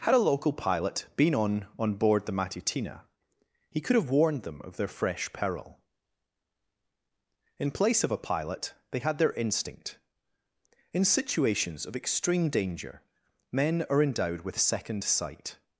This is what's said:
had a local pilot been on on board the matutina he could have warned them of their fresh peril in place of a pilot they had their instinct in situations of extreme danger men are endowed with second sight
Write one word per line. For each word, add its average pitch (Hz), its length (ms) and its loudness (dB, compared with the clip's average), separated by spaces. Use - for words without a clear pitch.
had - 140 4
a 233 160 6
local 139 240 2
pilot 92 640 -2
been 156 180 4
on 104 320 0
on 107 180 0
board 107 300 4
the 104 60 -4
matutina 95 720 -4
he 156 120 -2
could 240 160 0
have 160 160 2
warned 147 320 2
them 76 200 -10
of 90 140 -12
their 101 100 -2
fresh - 460 -4
peril - 460 -4
in 143 140 0
place 214 320 2
of 127 80 -2
a 104 120 -4
pilot 82 520 -4
they 131 80 -2
had 151 180 -2
their 156 160 4
instinct - 640 -4
in 185 100 2
situations 113 840 0
of - 80 -10
extreme 170 560 0
danger 90 500 -2
men 156 380 0
are 139 140 4
endowed 92 380 0
with 92 180 -4
second 107 440 -2
sight - 540 -4